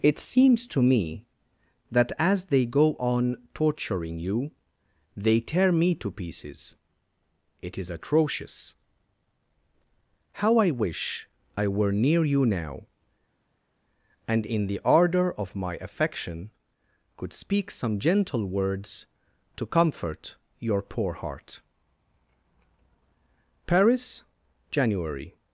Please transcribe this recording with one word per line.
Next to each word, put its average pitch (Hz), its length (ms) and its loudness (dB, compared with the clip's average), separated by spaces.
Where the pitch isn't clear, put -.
It 151 160 4
seems 254 500 4
to - 140 0
me 101 420 2
that 120 260 2
as 180 280 0
they 131 200 4
go 143 280 2
on 123 420 0
torturing 87 680 -2
you 110 320 -2
they 110 240 2
tear 180 320 0
me 170 240 2
to - 140 -6
pieces. 82 680 -8
It 90 180 -8
is 90 120 -6
atrocious!" - 880 -2
How 220 160 4
I 208 140 4
wish - 580 -4
I 104 100 0
were 101 240 2
near 143 320 2
you 139 220 2
now, 82 400 -2
and 113 160 0
in 107 220 -2
the 98 180 -2
ardor 175 480 2
of - 240 -6
my 90 200 -4
affection 92 760 -6
could 90 160 -8
speak - 380 -2
some 110 280 -2
gentle 151 460 0
words 98 600 -2
to 113 100 -4
comfort - 680 -2
your 107 240 -2
poor 95 320 -4
heart." - 480 -10
''Paris, 214 580 2
January 82 680 -2